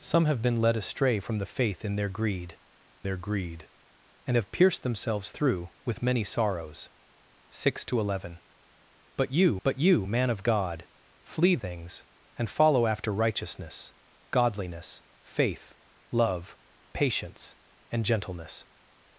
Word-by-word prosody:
Some 165 -1 +4
have 150 -6 +1
been 120 -1 +2
led 115 0 +4
astray 115 +2 +1
from 110 +2 -4
the 100 - -2
faith 105 -3 -2
in 100 -1 -2
their 100 0 -1
greed 95 -4 -3 0.5
their 95 -1 -3
greed, 90 -4 -5 0.6
and 125 - 0
have 115 -4 +1
pierced 185 +1 +5
themselves 105 -3 +1
through 105 -10 0 0.2
with 120 -5 -3
many 125 -2 +2
sorrows. 95 -8 +1 0.6
Six - - +2
to 120 - +1
eleven 95 -4 -4 0.8
But - - 0
you 155 - +4
But 135 -1 +1
you, 170 - +5
man 120 +5 +1
of 100 -3 -4
God, 95 -8 0 0.3
flee 180 +2 +3
things, 90 -5 -7 0.3
and 115 -4 -2
follow 150 -5 +5
after 110 -1 -1
righteousness, 110 +1 -1 0.4
godliness, 100 -9 0 0.2
faith, - - -2 0.4
love, 95 -7 0 0.3
patience, - - -1 0.3
and 115 -1 -1
gentleness. 95 -7 -1
110 Hz, 135 wpm, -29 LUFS, 95-120 Hz, 0.8 s, pierced